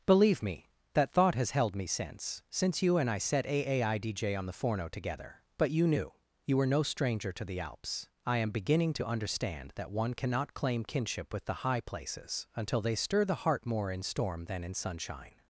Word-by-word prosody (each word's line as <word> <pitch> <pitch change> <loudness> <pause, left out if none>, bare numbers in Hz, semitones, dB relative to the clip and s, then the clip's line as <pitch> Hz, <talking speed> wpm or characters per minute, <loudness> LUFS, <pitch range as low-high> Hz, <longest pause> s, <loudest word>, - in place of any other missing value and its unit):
"Believe 195 0 +8
me, 95 -6 -5 0.3
that 145 -2 +4
thought 180 -1 +7
has 125 -5 +1
held 120 -7 +2
me 95 -1 -3
since - - -3
since 185 -2 +1
you 180 -1 +5
and 145 -7 +3
I 110 -4 0
set 135 +5 +2
aaidj 110 -7 0
on 95 -1 -5
the 90 - -6
Forno 100 -6 -2
together." - - -8 0.2
"But - - +4
you 160 +4 +4
knew? 155 -4 +2 0.3
You 135 -2 +4
were 135 - +5
no 140 +3 +4
stranger 120 -9 0
to 90 - -7
the 90 -1 -5
Alps? 80 -5 -5 0.2
I 120 0 +2
am 110 -2 +1
beginning 155 - +2
to - - -3
understand 115 -2 -3
that - - -7
one 110 +4 -1
cannot 125 +2 -1
claim 120 -6 -1
kinship 120 -7 -3
with - - -6
the - - -3
high 130 -2 +2
places - - -6
until 115 +1 -1
they 115 +1 0
stir 205 - +3
the 190 -3 -2
heart 155 -6 +2
more 110 -5 -1
in 95 0 -5
storm 85 -3 -2
than 90 0 -5
in 90 +2 -7
sunshine. 85 -3 -6
120 Hz, 205 wpm, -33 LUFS, 100-145 Hz, 0.3 s, Believe